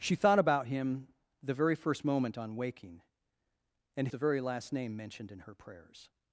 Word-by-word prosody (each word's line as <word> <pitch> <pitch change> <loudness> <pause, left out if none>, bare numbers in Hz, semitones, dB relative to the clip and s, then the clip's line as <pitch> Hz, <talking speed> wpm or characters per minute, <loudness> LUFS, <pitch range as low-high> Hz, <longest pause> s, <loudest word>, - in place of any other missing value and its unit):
She 180 - +2
thought 200 +2 +7
about 145 -7 +4
him 130 +1 -3 0.3
the 135 0 -2
very 155 +4 +3
first 155 -2 -2
moment 135 -6 +1
on 110 -2 -8
waking; 110 -8 -8 0.9
and 135 -1 -1
the - - -8
very 145 -2 +1
last 125 0 -5
name 125 -5 -4
mentioned 110 -1 -11
in 95 -4 -17
her - - -16
prayers. - - -20
130 Hz, 180 wpm, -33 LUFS, 115-145 Hz, 0.9 s, thought